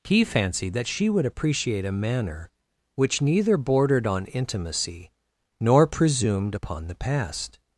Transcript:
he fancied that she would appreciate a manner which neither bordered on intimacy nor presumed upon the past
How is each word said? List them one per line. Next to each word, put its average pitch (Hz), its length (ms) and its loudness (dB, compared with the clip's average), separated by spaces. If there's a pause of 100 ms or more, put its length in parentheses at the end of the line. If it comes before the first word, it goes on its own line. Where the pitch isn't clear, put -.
he 220 200 4
fancied 95 500 0
that 120 140 -4
she 214 220 -2
would 196 160 2
appreciate 123 600 -2
a 98 60 -2
manner 98 580 -4 (460)
which 135 260 0
neither 196 340 2
bordered 135 520 2
on 95 200 0
intimacy 87 840 -6 (480)
nor 127 260 6
presumed 113 720 0
upon 82 340 -8
the 87 80 -8
past - 640 -6 (180)